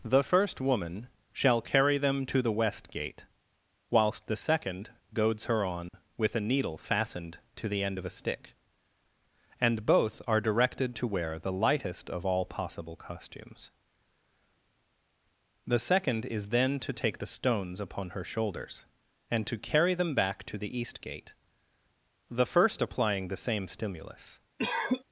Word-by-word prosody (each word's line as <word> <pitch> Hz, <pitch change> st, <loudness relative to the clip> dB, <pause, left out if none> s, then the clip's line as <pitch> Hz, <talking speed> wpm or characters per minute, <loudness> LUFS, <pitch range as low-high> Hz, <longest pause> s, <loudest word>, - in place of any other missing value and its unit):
The 135 Hz, +2 st, +5 dB
first 185 Hz, +3 st, +3 dB
woman 120 Hz, -4 st, -1 dB, 0.2 s
shall 120 Hz, -4 st, +4 dB
carry 140 Hz, +4 st, +4 dB
them 135 Hz, -1 st, +1 dB
to 130 Hz, 0 st, +2 dB
the 120 Hz, -3 st, +1 dB
west 110 Hz, 0 st, -1 dB
gate, -, -, -7 dB, 0.7 s
whilst 110 Hz, -1 st, +3 dB
the 110 Hz, -, -1 dB
second 105 Hz, -, -1 dB, 0.2 s
goads 110 Hz, 0 st, +1 dB
her 110 Hz, -3 st, +2 dB
on 90 Hz, -1 st, -5 dB, 0.2 s
with 110 Hz, 0 st, +1 dB
a 115 Hz, -, +2 dB
needle 115 Hz, -, 0 dB
fastened 85 Hz, -1 st, -2 dB, 0.2 s
to 110 Hz, -3 st, -4 dB
the 100 Hz, -1 st, 0 dB
end 95 Hz, -1 st, -2 dB
of 90 Hz, -, -7 dB
a -, -, -3 dB
stick," -, -, -5 dB, 1.1 s
and 115 Hz, -3 st, +2 dB
both 110 Hz, -, +4 dB
are 110 Hz, -1 st, +4 dB
directed 120 Hz, +3 st, +2 dB
to 120 Hz, -, -1 dB
wear 85 Hz, -6 st, -2 dB
the 95 Hz, +2 st, -3 dB
lightest 110 Hz, -1 st, 0 dB
of 90 Hz, +1 st, -4 dB
all 95 Hz, 0 st, +2 dB
possible 85 Hz, -1 st, -7 dB
costumes." -, -, -13 dB, 2.0 s
The 120 Hz, -1 st, +3 dB
second 125 Hz, -4 st, +2 dB
is 105 Hz, -4 st, -4 dB
then 130 Hz, +4 st, +3 dB
to -, -, -3 dB
take -, -, 0 dB
the -, -, -6 dB
stones 100 Hz, -7 st, -1 dB
upon 95 Hz, -2 st, -6 dB
her 90 Hz, 0 st, -6 dB
shoulders 110 Hz, 0 st, -4 dB, 0.5 s
and 115 Hz, -3 st, 0 dB
to 115 Hz, -, -2 dB
carry 165 Hz, -, +3 dB
them 175 Hz, -3 st, 0 dB
back 95 Hz, -5 st, +1 dB
to 105 Hz, -, -8 dB
the 105 Hz, +4 st, -5 dB
east 120 Hz, -, -5 dB
gate, -, -, -10 dB, 1.0 s
the 125 Hz, +1 st, +2 dB
first 200 Hz, -, +4 dB
applying 100 Hz, -6 st, 0 dB
the 95 Hz, -, -4 dB
same 105 Hz, -6 st, -1 dB
stimulus." 90 Hz, 0 st, -8 dB
110 Hz, 155 wpm, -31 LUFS, 95-125 Hz, 2.0 s, The